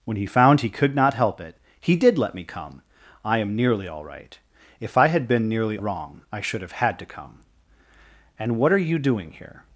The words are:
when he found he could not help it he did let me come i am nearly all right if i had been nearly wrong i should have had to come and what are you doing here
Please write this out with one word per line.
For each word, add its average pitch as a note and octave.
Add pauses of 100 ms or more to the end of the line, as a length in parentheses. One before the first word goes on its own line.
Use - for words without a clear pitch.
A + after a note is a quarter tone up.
when G#2+
he G2+
found C3
he A2+
could C#3
not C3+
help A2+
it E2 (240)
he F3
did G#3
let A2
me F2+
come C#2+ (420)
i A2
am G#2
nearly A2
all D#2
right C#2+ (420)
if A2+
i C#3
had D#3+
been A2+
nearly A2
wrong F2 (100)
i G#2+
should G2
have F2+
had A2+
to -
come B1+ (1000)
and A2+
what D3
are G3
you E3
doing A2
here - (120)